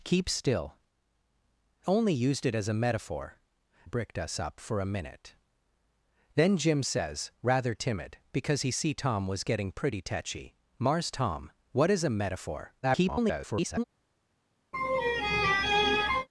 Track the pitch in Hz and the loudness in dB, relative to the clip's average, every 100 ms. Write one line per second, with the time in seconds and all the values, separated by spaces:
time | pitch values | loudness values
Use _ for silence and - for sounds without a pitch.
0 | - 180 185 - - 104 71 - _ _ | 2 0 2 0 0 0 -2 -12 _ _
1 | _ _ _ _ _ _ _ _ - 208 | _ _ _ _ _ _ _ _ 2 4
2 | 220 143 127 139 135 110 101 107 120 113 | 4 4 2 2 0 0 0 2 2 0
3 | - 71 69 - _ _ _ _ - 120 | -4 -8 -8 -14 _ _ _ _ -6 -6
4 | 104 - 80 - 78 - - 104 95 101 | -4 -6 -6 -4 -6 -8 -4 -2 0 -2
5 | 80 - - _ _ _ _ _ _ _ | -6 -14 -20 _ _ _ _ _ _ _
6 | _ _ _ - 175 196 151 147 127 113 | _ _ _ 4 4 6 4 4 2 -2
7 | 78 76 - _ 117 131 123 110 - 98 | -2 -6 -10 _ 0 2 0 -2 -2 -4
8 | - - _ 143 - 143 131 - 160 - | -6 -16 _ -4 -2 0 0 0 -2 -2
9 | 139 104 95 95 - 110 98 - 147 104 | 0 0 0 -2 -2 -2 -2 -2 -4 -4
10 | - 98 - - 64 _ _ _ 120 165 | -4 -6 -6 -10 -12 _ _ _ 0 0
11 | 165 - 120 73 71 _ _ 120 170 202 | -4 -2 -2 -2 -8 _ _ 2 4 4
12 | 160 104 98 95 - 73 - _ 135 160 | 2 0 -2 -4 -6 -8 -10 _ 0 2
13 | 185 - 226 151 139 104 180 - 240 _ | 2 2 0 -2 -4 -4 -2 -4 -6 _
14 | _ _ _ _ _ _ _ 1047 523 523 | _ _ _ _ _ _ _ -6 -2 0
15 | 480 466 - - - 392 403 415 - - | 0 -2 0 0 2 2 2 2 2 2
16 | - - 523 | 0 -2 -4